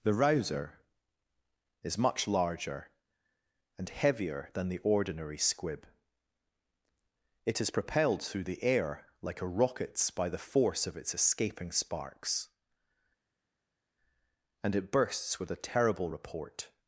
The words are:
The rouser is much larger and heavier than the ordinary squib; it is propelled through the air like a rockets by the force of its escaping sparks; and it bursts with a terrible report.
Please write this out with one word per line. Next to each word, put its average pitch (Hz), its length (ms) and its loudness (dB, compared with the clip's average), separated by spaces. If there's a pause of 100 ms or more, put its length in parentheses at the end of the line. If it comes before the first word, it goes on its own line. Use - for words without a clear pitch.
The 107 120 4
rouser 104 640 2 (1040)
is 85 120 -4
much 120 320 2
larger 85 640 0 (880)
and 92 100 -4
heavier 92 680 0
than 92 140 -2
the 90 120 -4
ordinary 87 580 0
squib; - 500 -2 (1600)
it - 160 -2
is 110 80 2
propelled 131 560 2
through 95 220 -4
the - 180 -4
air 104 440 0 (160)
like 90 180 -6
a 90 60 -2
rockets 101 640 0
by 90 180 -2
the 82 100 -4
force - 480 2
of 87 100 -6
its - 180 -6
escaping - 580 0
sparks; - 760 -4 (2250)
and 101 120 2
it 95 160 -2
bursts - 480 0
with 90 120 -6
a 85 40 -2
terrible 95 540 2
report. - 640 -10 (160)